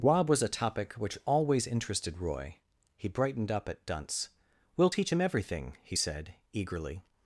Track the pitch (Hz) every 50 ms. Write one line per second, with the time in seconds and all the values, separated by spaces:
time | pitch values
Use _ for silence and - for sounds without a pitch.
0 | 117 135 160 180 175 151 151 131 120 107 - - 120 110 - 107 104 - - 117
1 | 107 98 - - _ - 139 151 156 143 139 123 113 113 117 117 - - 101 -
2 | - 87 80 87 90 82 71 67 67 76 78 _ _ _ _ _ _ _ _ _
3 | - 98 95 - 131 135 135 120 107 104 110 101 - - 82 _ _ - 87 78
4 | 73 - - - - - _ _ _ _ _ _ _ _ _ - 180 180 - -
5 | 190 - 170 170 180 185 - 113 92 - 87 78 65 64 - - _ - 92 -
6 | - 87 76 76 78 - - _ _ _ - 110 95 87 92 85 78 69 76 95
7 | - _ _ _ _